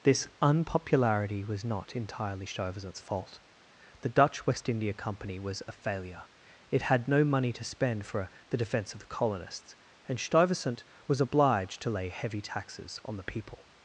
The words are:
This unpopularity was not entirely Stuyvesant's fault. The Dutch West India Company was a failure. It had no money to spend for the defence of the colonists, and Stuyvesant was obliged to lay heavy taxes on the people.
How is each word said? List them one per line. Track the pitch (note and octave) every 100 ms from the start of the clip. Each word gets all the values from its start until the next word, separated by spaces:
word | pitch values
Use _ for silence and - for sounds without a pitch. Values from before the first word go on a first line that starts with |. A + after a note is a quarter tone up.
This | C#3 B2+ - -
unpopularity | D3 D#3 D#3+ D#3+ - C#3 A#2+ G#2+ G#2 G2+
was | G2+ G2+
not | A#2 G2+ -
entirely | B2 G#2+ - G#2 G2
Stuyvesant's | G2 - F#2 F#2+ F#2 -
fault. | - G2 F#2+ - - - - - - -
The | A#2
Dutch | B2+ C#3+ -
West | - C3 -
India | A2+ G#2+
Company | G2 A2 G2 G2 F#2+
was | G2 F#2+ -
a |
failure. | - G#2+ G2 F2+ F2 - _ - - -
It | C3+
had | - B2+ A#2+
no | C#3
money | D3+ C3+ B2+
to | A2+
spend | - - C3 A2
for | G2+ G#2+ F#2 - -
the | B2
defence | A#2 A#2+ G2+
of | G#2+
the | -
colonists, | - A#2+ F#2+ E2 - - - - - -
and | B2+
Stuyvesant | - D#3+ F3+ F3+ C3+ A#2+ - - -
was | C3+
obliged | C3 D3 C#3+ G#2+ F#2 -
to | A#2+
lay | G2+ F#2
heavy | - A#2+ G#2
taxes | - G#2 - - - -
on | -
the | G#2
people. | - A#2 - - - -